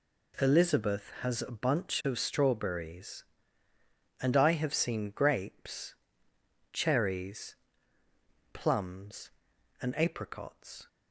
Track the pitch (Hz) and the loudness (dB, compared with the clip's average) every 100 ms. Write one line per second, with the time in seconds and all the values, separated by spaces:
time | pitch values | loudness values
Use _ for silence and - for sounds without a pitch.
0 | _ _ _ - 135 147 175 131 107 104 | _ _ _ 0 6 6 6 2 2 -2
1 | - - 127 117 117 113 127 156 - - | -6 -6 -4 -2 -6 -2 2 0 0 -2
2 | 143 120 - - 139 110 101 87 80 87 | -2 -2 -2 2 2 2 -2 -2 -6 -10
3 | - - _ _ _ _ _ _ _ _ | -12 -14 _ _ _ _ _ _ _ _
4 | _ _ 131 135 151 165 147 - - 110 | _ _ 2 4 4 2 -2 -2 0 -2
5 | 104 - 143 117 95 _ - - - - | -4 2 2 2 -4 _ -14 -12 -12 -16
6 | _ _ _ _ _ _ _ - - 135 | _ _ _ _ _ _ _ -2 2 4
7 | 101 92 92 107 - - _ _ _ _ | 2 0 -4 -8 -14 -16 _ _ _ _
8 | _ _ _ _ _ - 160 120 92 92 | _ _ _ _ _ -2 0 0 -2 -8
9 | 101 - - _ _ _ _ _ 127 139 | -12 -14 -16 _ _ _ _ _ -4 0
10 | 165 - - - - _ - - - _ | -2 -2 -8 -8 -12 _ -18 -18 -18 _
11 | _ | _